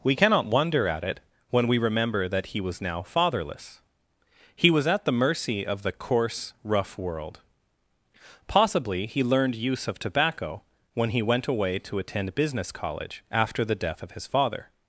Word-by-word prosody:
We 135 +1 +4
cannot 210 - +5
wonder 150 +7 +3
at 80 0 -2
it - - -3 0.3
when 120 -1 +3
we 120 0 +4
remember 115 -4 +1
that 95 -2 -2
he 105 - -4
was 90 -2 -5
now 85 -3 -4
fatherless. 170 - -2 0.7
He 175 - +8
was 155 -2 +3
at 200 +4 +2
the - - +2
mercy 125 -5 +1
of 100 0 -4
the 95 -2 -2
coarse, 115 -3 -1
rough 105 -2 -1
world. 85 -5 -7 1.1
Possibly 115 - +3
he 125 +5 -1
learned 130 0 +2
use 130 +3 -2
of - - -5
tobacco - - 0 0.3
when 115 -1 0
he 120 0 +1
went 120 +5 +1
away 100 -8 0
to 100 - -6
attend 95 0 -4
business 145 -4 -1
college - - -8
after 115 +1 +1
the 110 -1 -1
death 80 -3 -5
of - - -12
his - - -9
father. - - 0
115 Hz, 175 wpm, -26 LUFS, 100-130 Hz, 1.1 s, He